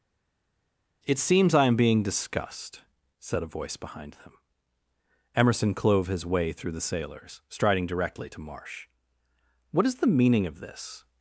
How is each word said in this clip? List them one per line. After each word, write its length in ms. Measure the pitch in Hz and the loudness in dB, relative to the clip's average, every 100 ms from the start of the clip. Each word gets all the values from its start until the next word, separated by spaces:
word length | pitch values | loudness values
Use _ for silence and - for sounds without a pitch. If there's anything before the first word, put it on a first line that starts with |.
| _ _ _ _ _ _ _ _ _ _ | _ _ _ _ _ _ _ _ _ _
"It 140 | - 135 | -4 -2
seems 340 | - 185 185 | 4 4 6
I 140 | 151 131 | 6 4
am 80 | |
being 300 | 117 117 110 | 4 4 4
discussed," 800 | 101 - - - - - - - _ _ _ _ | 2 -4 -6 -8 -8 -14 -16 -20 _ _ _ _
said 240 | - 92 | -6 -6
a 140 | 80 80 | -6 -10
voice 180 | 73 | -10
behind 380 | - - - 73 | -10 -12 -14 -16
them. 220 | - - _ _ _ _ _ _ _ _ _ _ 113 | -18 -20 _ _ _ _ _ _ _ _ _ _ 2
Emerson 360 | 120 113 107 | 2 2 -2
clove 360 | - 110 98 87 | 0 2 2 2
his 180 | 92 85 | -6 -2
way 240 | 90 82 | -2 -2
through 220 | 82 87 | -4 -8
the 80 | 80 | -8
sailors, 600 | - 85 73 73 - - _ | -6 -6 -8 -12 -20 -20 _
striding 380 | - 107 95 87 | -2 0 2 -2
directly 420 | 87 85 - 73 | -4 -4 -6 -14
to 120 | - | -12
Marsh. 460 | 78 71 - - - _ _ _ _ _ _ _ _ | -14 -14 -16 -18 -20 _ _ _ _ _ _ _ _
"What 120 | 147 | 0
is 120 | 247 254 | 0 0
the 100 | 285 | 2
meaning 400 | 139 123 117 90 | 6 6 4 0
of 140 | 78 | -6
this?" 440 | - - - - _ _ | -16 -14 -16 -18 _ _